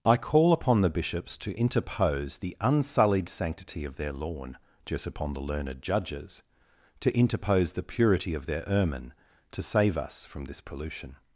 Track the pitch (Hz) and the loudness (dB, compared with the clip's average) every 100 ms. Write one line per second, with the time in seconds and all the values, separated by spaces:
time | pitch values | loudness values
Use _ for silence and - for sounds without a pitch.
0 | - 123 - 151 170 165 - 113 92 87 | 4 2 4 4 6 4 4 4 4 2
1 | - 87 - - 107 95 120 123 - - | -2 -6 -6 -8 -6 0 0 0 -2 0
2 | 87 71 71 - 92 - 113 147 135 - | 2 2 -4 -6 -8 -2 2 2 2 4
3 | 107 98 87 - 85 80 - 85 71 67 | 4 4 0 -2 -2 -4 -8 -8 -8 -6
4 | 73 69 78 78 65 65 _ _ - 78 | -6 -4 -6 -6 -10 -14 _ _ -6 -4
5 | - - 73 69 69 73 69 65 - 101 | -4 -4 -4 -4 -4 -4 -4 -6 -2 -2
6 | 92 71 - - _ _ _ _ _ _ | -2 -10 -8 -12 _ _ _ _ _ _
7 | 120 120 120 - - 95 87 - - - | 0 4 4 2 2 2 2 -2 -8 2
8 | 113 90 - 78 73 76 - 101 90 65 | 4 4 0 -4 -4 -6 0 2 2 -2
9 | 62 - _ _ _ - - 110 104 78 | -10 -18 _ _ _ -4 0 4 4 2
10 | 65 - - 78 71 73 - 71 78 - | -4 -8 -8 -10 -8 -10 -10 -8 -8 -10
11 | 65 65 _ | -14 -16 _